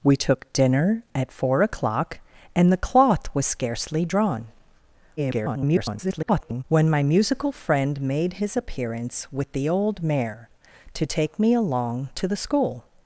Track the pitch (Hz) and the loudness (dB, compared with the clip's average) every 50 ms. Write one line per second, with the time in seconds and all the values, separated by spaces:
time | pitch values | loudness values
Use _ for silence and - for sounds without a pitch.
0 | - 143 139 - - - 131 - - _ - - 131 127 127 135 156 196 226 226 | 6 4 4 4 4 0 0 0 -2 _ 0 2 4 4 4 4 2 2 0 -2
1 | - _ _ 135 131 - - - - 127 131 143 196 220 - - - 113 107 123 | -6 _ _ -4 -4 -4 -4 -4 0 0 2 2 2 0 0 -2 -2 -2 0 -2
2 | 160 - - - - _ - - - - - 170 175 175 185 180 - - - 254 | -4 -4 -8 -16 -16 _ -20 -20 -20 -4 2 4 6 6 4 2 -2 2 4 6
3 | 269 262 190 - - - - 139 131 - - - 131 117 117 - - - 151 160 | 6 6 4 0 -2 -4 -2 -2 -2 -2 -2 -4 -4 -4 -4 -6 -6 -4 -2 -2
4 | 175 160 185 196 220 202 135 107 113 110 - - - _ _ _ _ _ _ _ | -2 0 0 0 0 0 -2 -4 -8 -12 -18 -20 -20 _ _ _ _ _ _ _
5 | _ _ _ 156 143 131 123 117 107 - 113 135 139 143 160 185 - 117 104 101 | _ _ _ -4 -4 -2 -2 -2 -2 -2 -2 -2 0 0 0 0 0 -2 -6 -4
6 | - 185 190 170 156 - 208 - - - 117 127 131 - 160 156 156 160 156 147 | -4 -6 -4 -4 -2 0 0 -2 -2 -6 -8 -8 -2 0 2 2 4 4 2 2
7 | 143 143 156 190 220 - 269 - - 285 269 - - - 156 139 135 143 147 139 | 2 2 2 2 2 2 -2 -2 -2 -6 -6 -6 -2 0 0 2 2 -2 -2 -4
8 | 139 131 135 151 170 185 180 - 208 202 - 247 - - - - 123 113 113 117 | -4 -2 -2 -2 -2 -4 -4 -4 -6 -4 -4 -6 -6 -4 -6 -6 -4 -6 -4 -6
9 | 117 123 - - - - 139 135 139 _ - 135 135 151 175 190 202 214 202 190 | -6 -8 -8 -10 -12 -8 -6 -6 -6 _ -4 -4 -2 0 0 0 0 -2 -2 -2
10 | 165 156 147 139 120 110 107 113 113 _ _ _ _ - - - - - - - | -2 0 0 0 0 -2 -6 -10 -18 _ _ _ _ -20 -20 -20 -20 -16 -4 -4
11 | 160 - - - 156 156 - - 214 226 240 240 220 165 131 123 120 120 117 127 | -4 -2 0 -2 -2 -2 0 0 2 2 4 2 2 0 0 -2 -2 -2 -4 -6
12 | 139 131 - - - 180 202 - - - 294 285 254 - 226 - - _ _ - | -6 -8 -6 -6 -4 -4 -4 -6 -4 -2 0 0 0 0 -4 -8 -16 _ _ -20
13 | _ | _